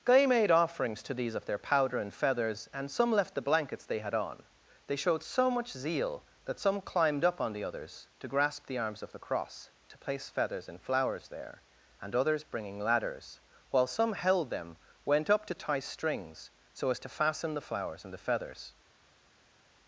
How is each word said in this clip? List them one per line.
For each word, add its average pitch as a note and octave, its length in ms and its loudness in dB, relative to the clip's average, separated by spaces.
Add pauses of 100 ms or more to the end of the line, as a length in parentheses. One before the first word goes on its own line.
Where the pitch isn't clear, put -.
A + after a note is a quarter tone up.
Guy C4 220 8
made A#3 240 4
offerings D#3 540 2
to - 100 -4
these A#2+ 220 0
of G#2 100 -4
their G#2 140 -2
powder C3 400 2
and G2+ 120 -2
feathers, A#2 640 0
and C#3 160 -6
some A#3+ 220 2
left G#3 240 2
the C3+ 60 0
blankets C#3 440 0
they A2 140 -2
had G#2+ 160 -2
on. F#2 280 -2 (440)
They C#3 80 0
showed D#3+ 260 0
so B3+ 300 2
much A#3+ 200 -2
zeal B2+ 540 -2 (200)
that C3 140 -4
some G3 220 2
climbed D3+ 420 2
up F3 160 2
on A2 140 0
the G#2 100 -2
others E2 460 -8 (100)
to - 80 -8
grasp C#3 380 0
the B2+ 140 -4
arms G#2+ 240 -4
of G2 80 -10
the - 80 -12
cross, - 500 -4 (200)
to - 100 -20
place - 320 -6
feathers G2+ 360 -2
and F2 140 -12
flowers C3 460 0
there; C#2+ 340 -10 (400)
and G2+ 140 -6
others D3 280 2
bringing G#2 360 -6
ladders, G#2 640 -2 (280)
while C3 160 4
some A3+ 280 0
held F3+ 360 2
them, E2+ 280 -6 (280)
went D3 240 4
up G#3 160 4
to - 80 -6
tie D3 260 -2
strings, A#2+ 680 -6 (240)
so C#3 160 -2
as B2 80 0
to - 120 -10
fasten D#3 440 -2
the D3 80 -2
flowers F#2 420 -4
and F#2+ 80 -10
the F#2 60 -8
feathers. F#2 560 -4 (1160)